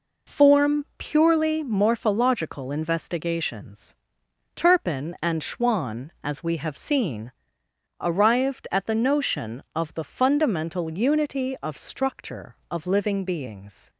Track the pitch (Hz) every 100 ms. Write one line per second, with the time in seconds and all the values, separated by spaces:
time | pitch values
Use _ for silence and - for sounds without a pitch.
0 | _ _ - - 285 285 294 294 - _
1 | - 302 320 320 311 311 285 196 214 233
2 | 226 202 247 254 156 - 131 147 156 165
3 | - 170 170 170 - 110 - 101 - _
4 | _ _ _ _ _ - 349 359 - 135
5 | 151 - 170 165 - - 240 208 127 110
6 | 139 _ 139 143 165 165 151 - - 285
7 | 190 107 117 _ _ _ _ _ _ _
8 | 175 170 214 247 269 262 - 190 - 220
9 | 247 294 262 - 110 123 - 156 165 -
10 | 151 - 262 294 294 170 165 185 160 160
11 | 247 302 294 277 262 269 156 147 - -
12 | 269 - - 110 123 - _ 165 180 196
13 | 202 196 185 170 123 101 101 - -